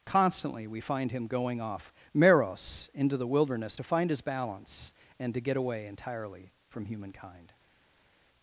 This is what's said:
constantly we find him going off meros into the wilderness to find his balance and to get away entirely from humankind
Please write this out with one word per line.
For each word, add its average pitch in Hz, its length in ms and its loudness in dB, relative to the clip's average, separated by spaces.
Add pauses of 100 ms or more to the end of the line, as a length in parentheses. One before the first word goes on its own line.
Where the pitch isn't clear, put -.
constantly 156 600 2
we 110 160 -8
find 131 300 -2
him 120 160 -4
going 123 340 -2
off 107 320 -8 (220)
meros 147 800 6
into 139 240 2
the 123 100 -2
wilderness 127 500 2
to - 80 -8
find 170 260 0
his 147 120 -2
balance 120 720 -6 (260)
and 123 140 -4
to 123 80 -4
get 131 160 -2
away 117 300 -4
entirely 101 680 -10 (160)
from 110 160 -10
humankind 98 680 -12 (880)